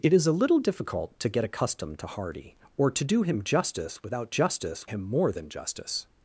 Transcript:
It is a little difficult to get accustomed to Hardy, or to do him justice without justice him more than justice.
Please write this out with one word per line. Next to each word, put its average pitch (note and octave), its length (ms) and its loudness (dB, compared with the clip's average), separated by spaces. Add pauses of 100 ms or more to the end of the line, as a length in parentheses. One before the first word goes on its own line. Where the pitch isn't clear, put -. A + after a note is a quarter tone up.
It D#3 100 6
is F3 120 6
a D#3+ 60 4
little C4 260 4
difficult - 600 -2
to A#2+ 100 0
get A#2 140 0
accustomed - 560 -4
to - 80 -8
Hardy, E2 500 -8 (180)
or C#3 140 4
to C3+ 160 0
do G#3+ 160 2
him E3+ 220 0
justice - 580 -2
without A#2 300 -6
justice G2+ 580 0
him G#2 160 -6
more B2 280 0
than D#2 200 -6
justice. - 580 -8 (180)